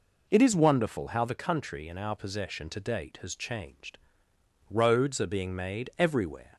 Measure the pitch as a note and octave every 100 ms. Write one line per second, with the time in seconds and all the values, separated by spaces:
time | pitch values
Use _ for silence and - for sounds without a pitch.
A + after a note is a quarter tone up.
0 | _ _ _ G#3+ C4 F#3 D#3 C3+ G#2+ -
1 | C#2+ A#2 A#2+ B2 - D#3+ - C#2+ D#2+ F2+
2 | G#2 G#2 G2 G2+ F#2 - D#2 G#2 G#2 A2
3 | D2 - F#2 - - G#2+ D2+ B1+ - -
4 | _ _ _ _ _ _ _ G#2 A#2 A#2
5 | C#3 C3+ G2+ G2 F#2 F#2 F#2 G#2 B2+ -
6 | F3 C#3 F2 C2+ A#1+